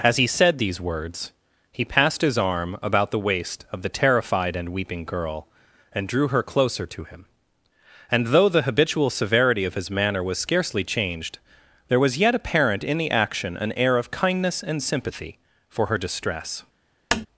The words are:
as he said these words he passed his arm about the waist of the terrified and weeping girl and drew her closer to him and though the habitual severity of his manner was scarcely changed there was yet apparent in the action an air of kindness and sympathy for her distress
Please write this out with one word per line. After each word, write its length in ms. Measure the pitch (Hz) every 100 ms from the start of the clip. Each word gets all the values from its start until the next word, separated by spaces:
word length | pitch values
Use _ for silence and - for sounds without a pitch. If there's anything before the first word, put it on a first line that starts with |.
as 140 | 120 120
he 100 | 120
said 300 | - 175 147
these 240 | 104 90
words 500 | 87 80 80 85 - _ _ _ _
he 140 | -
passed 360 | - - 147 -
his 160 | 160 113
arm 380 | 95 90 87 95
about 300 | 104 101 101
the 140 | 113
waist 400 | 101 92 85 - -
of 120 | 95
the 60 | 95
terrified 640 | - 135 120 - 95 90
and 140 | 87 87
weeping 360 | 92 92 87
girl 420 | 80 92 82 78 - _ _ _ _
and 140 | 104 98
drew 220 | 123 143
her 120 | 127
closer 460 | - 147 127 - 87
to 160 | -
him 240 | 85 80 - _ _ _ _ _ _ - -
and 180 | 120 117
though 220 | 147 202
the 140 | 165
habitual 480 | 135 113 156 156 135
severity 520 | - 104 113 127 110
of 120 | 92
his 160 | 98 92
manner 320 | 98 104 101
was 160 | 92 90
scarcely 440 | - 175 170 107
changed 540 | 92 - 95 85 80 - _ _ _ _ _
there 120 | 123
was 180 | 139 127
yet 160 | 214
apparent 500 | 240 - 165 131 98
in 140 | - 156
the 140 | 165
action 440 | 117 104 - 90
an 180 | 87 107
air 220 | - 127
of 140 | 123 -
kindness 540 | - 185 185 185 -
and 180 | 190 156
sympathy 560 | - 143 - - 80 - _ _ _
for 160 | -
her 140 | 104 104
distress 640 | 90 - 104 80 - - - _ _ _ _ 226 220